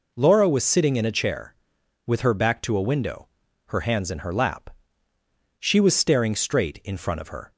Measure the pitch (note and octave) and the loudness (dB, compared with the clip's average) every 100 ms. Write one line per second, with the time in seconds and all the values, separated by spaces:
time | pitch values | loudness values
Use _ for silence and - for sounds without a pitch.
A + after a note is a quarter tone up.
0 | _ - C#3+ G#3+ G3 C3+ - F3 D#3 B2+ | _ 2 4 6 6 2 2 2 2 2
1 | A2 G#2 G#2 C2+ A1 _ _ _ _ _ | 0 -2 -4 -4 -12 _ _ _ _ _
2 | - A#2 B2+ G2 A2 A#2 - G2+ G2+ D3 | -4 0 0 2 0 0 -2 -2 0 -2
3 | G2+ - - _ _ _ _ G2 A2 A2+ | -4 -8 -18 _ _ _ _ -4 -2 -2
4 | F2+ E2 F2+ F#2+ B2+ - - - _ _ | -2 -6 -6 -2 -2 -4 -16 -20 _ _
5 | _ _ _ _ _ _ - G3+ G3 D3 | _ _ _ _ _ _ 0 2 4 2
6 | - C3+ A2+ G#2 - C#3 E2 - - F#2+ | 2 2 0 -2 -2 0 -2 -6 -10 -6
7 | - D#2+ D#2 B1+ - | -6 -6 -8 -14 -14